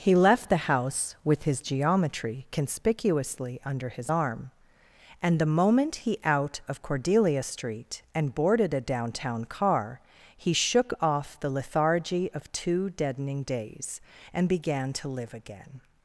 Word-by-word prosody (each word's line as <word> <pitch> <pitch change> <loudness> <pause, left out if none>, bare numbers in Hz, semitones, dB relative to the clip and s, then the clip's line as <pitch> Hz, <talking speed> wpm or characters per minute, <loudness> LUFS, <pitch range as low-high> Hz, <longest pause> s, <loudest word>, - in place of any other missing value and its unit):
He 190 -3 +6
left 200 +7 +7
the 180 -7 +3
house 135 -2 +1
with 150 -2 +2
his 150 -5 0
geometry 140 -5 0
conspicuously 145 - -1
under 130 -2 -4
his 125 +5 -9
arm, 145 -6 -1 0.7
and 170 -2 +3
the 155 -1 +3
moment 240 - +3
he 220 -3 -1
out 145 -2 +1
of 140 - -8
Cordelia 155 - +3
Street 120 -2 -7
and 150 -6 -1
boarded 190 +2 +3
a 135 - 0
downtown 120 -1 -4
car, 130 - 0 0.3
he 175 - -1
shook 245 - +4
off 145 -3 0
the 145 - -3
lethargy 160 +6 0
of 150 - -10
two 185 +2 -1
deadening 140 -4 -4
days 125 -5 -6 0.3
and 180 +1 +1
began 150 -7 -1
to 140 - -5
live 125 -4 -7
again. 115 +5 -16
150 Hz, 140 wpm, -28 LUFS, 130-175 Hz, 0.7 s, left